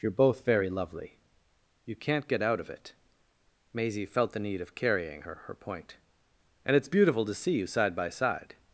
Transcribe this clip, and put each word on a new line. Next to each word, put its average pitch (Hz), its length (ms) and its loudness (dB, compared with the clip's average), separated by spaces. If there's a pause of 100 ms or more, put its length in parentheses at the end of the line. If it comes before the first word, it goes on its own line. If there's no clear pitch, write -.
"You're 110 100 0
both 131 320 4
very 104 280 4
lovely; 85 480 -6 (680)
you 110 100 -8
can't 147 320 -4
get 113 140 0
out 110 180 2
of 80 120 -10
it!" - 220 -16 (760)
Maisie 107 360 -4
felt 120 240 0
the 110 80 -6
need 101 200 -4
of 87 140 -10
carrying 85 500 -2
her 80 220 -12
her - 80 -12
point. - 440 -12 (680)
"And 135 100 2
it's 143 140 2
beautiful 156 380 4
to 104 80 -2
see - 180 -2
you 104 140 0
side 101 300 2
by 87 120 -2
side." 104 480 -4 (180)